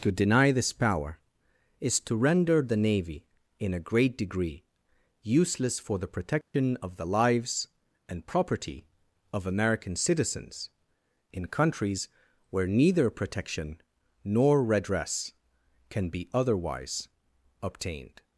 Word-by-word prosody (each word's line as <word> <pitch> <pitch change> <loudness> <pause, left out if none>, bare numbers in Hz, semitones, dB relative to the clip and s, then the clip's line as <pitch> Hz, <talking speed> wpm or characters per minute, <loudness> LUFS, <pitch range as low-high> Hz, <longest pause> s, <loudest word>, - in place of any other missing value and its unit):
To 105 - +2
deny 110 +9 +6
this 125 -4 +1
power 85 -9 -1 0.6
is - - +3
to 115 - -3
render 165 +6 +4
the 120 -5 -1
Navy 100 -8 0 0.3
in 100 -3 -3
a 90 - -4
great 120 +8 +2
degree 90 -7 -4 0.6
useless 130 -1 +2
for 105 -5 -4
the 100 - -6
protection 130 +5 -2
of 90 -1 -10
the 80 - -8
lives 115 +5 +2 0.4
and 85 -2 -10
property - - -2 0.5
of 100 -3 -4
American 105 -1 0
citizens 145 - -1 0.6
in 90 -2 -8
countries 105 - 0 0.4
where 95 -1 -1
neither 145 - +5
protection 80 -5 -7 0.4
nor 130 +7 +4
redress 100 -7 -1 0.6
can 90 -4 -3
be 90 +1 -8
otherwise 115 -10 -1 0.5
obtained. - - -8
105 Hz, 120 wpm, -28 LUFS, 90-125 Hz, 0.6 s, deny